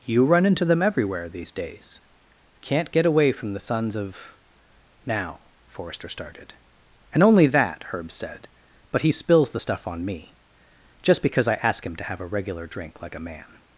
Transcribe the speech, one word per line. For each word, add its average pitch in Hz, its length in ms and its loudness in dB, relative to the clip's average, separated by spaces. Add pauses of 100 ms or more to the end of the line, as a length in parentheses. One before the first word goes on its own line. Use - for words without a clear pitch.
"You 120 220 4
run 170 200 6
into 190 200 4
them 170 160 4
everywhere 98 480 0
these 85 220 -10
days. - 480 -10 (600)
Can't 135 300 -2
get 160 140 2
away 151 260 4
from 104 220 -6
the 98 60 -6
sons 113 360 -2
of" 101 400 -8 (720)
"Now" 101 340 -4 (280)
Forrester 85 420 -12
started. - 440 -14 (600)
"And 151 80 4
only 196 260 8
that," 123 380 0
Herb 82 260 -8
said, - 360 -10 (440)
"but - 120 0
he 156 80 4
spills 160 400 4
the - 80 -4
stuff - 300 -4
on 85 180 -6
me. 92 300 -8 (680)
Just - 180 4
because 127 260 2
I 110 80 2
ask - 300 -2
him 85 120 -8
to 85 80 -10
have 92 160 -8
a 90 60 -8
regular 90 400 -4
drink - 360 -12
like 85 120 -12
a 78 40 -12
man." 82 400 -14 (180)